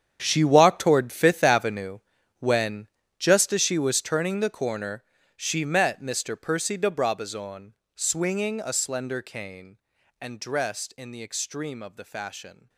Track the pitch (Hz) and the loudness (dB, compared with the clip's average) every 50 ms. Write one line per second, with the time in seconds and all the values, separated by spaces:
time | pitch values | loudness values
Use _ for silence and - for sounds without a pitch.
0 | _ _ _ _ - - - 156 156 143 139 151 165 185 185 - - 175 151 135 | _ _ _ _ -4 0 2 4 4 8 10 10 10 10 6 4 4 6 6 6
1 | 123 120 - - - 165 175 - - 135 120 117 - 113 104 101 98 95 98 104 | 4 0 -2 4 4 4 4 6 4 4 4 4 2 -2 -4 -4 -8 -10 -12 -14
2 | _ _ _ _ _ _ _ _ 127 123 120 117 113 107 104 104 107 _ _ _ | _ _ _ _ _ _ _ _ 0 2 2 2 0 -2 -6 -10 -16 _ _ _
3 | _ _ _ _ - 165 185 202 - - 208 190 - - 185 160 139 131 123 - | _ _ _ _ 4 4 4 4 4 0 0 0 0 0 0 0 0 0 0 0
4 | - - 156 156 170 185 190 202 214 208 - - 135 120 110 107 104 101 101 113 | -2 -2 -2 -2 -2 -2 -2 -2 -4 -4 -4 -4 -4 -2 -2 -4 -6 -8 -8 -10
5 | _ _ _ _ _ _ _ - - - - 160 151 143 165 185 185 139 113 _ | _ _ _ _ _ _ _ -8 -6 -4 -4 -2 -2 0 2 2 2 0 -2 _
6 | 135 131 123 - - - 151 _ - - 160 165 - - 208 190 190 202 165 139 | -8 -6 -6 -6 -4 -6 -8 _ -4 -4 -2 -2 -2 -4 -2 -2 -2 -2 0 0
7 | 127 113 110 95 110 98 104 104 101 98 98 98 98 104 _ _ _ _ _ - | 0 0 0 -2 -6 -10 -8 -10 -10 -10 -12 -16 -18 -20 _ _ _ _ _ -6
8 | - - - 165 175 180 190 202 208 214 214 220 - 131 127 - - - 131 127 | -4 -4 -2 -2 -2 -2 -2 -4 -4 -6 -6 -8 -8 -6 -4 -4 -4 -4 -6 -6
9 | 127 127 131 127 117 - - 117 104 98 95 92 92 95 101 _ _ _ _ _ | -6 -6 -8 -8 -8 -10 -12 -12 -12 -12 -14 -16 -18 -20 -20 _ _ _ _ _
10 | _ _ _ _ 123 123 120 107 - 123 135 147 135 110 101 - - - - - | _ _ _ _ -14 -14 -12 -12 -8 -4 -2 -2 -2 -2 -4 -8 -12 -12 -14 -18
11 | 127 120 120 117 113 104 - - - - - 143 156 151 135 117 107 98 101 113 | -16 -16 -14 -14 -14 -10 -8 -8 -8 -8 -8 -10 -10 -8 -10 -12 -14 -14 _ -18
12 | 101 - - 110 104 98 - - - 90 92 _ _ _ _ | -20 -14 -12 -10 -10 -10 -12 -14 -18 -18 -20 _ _ _ _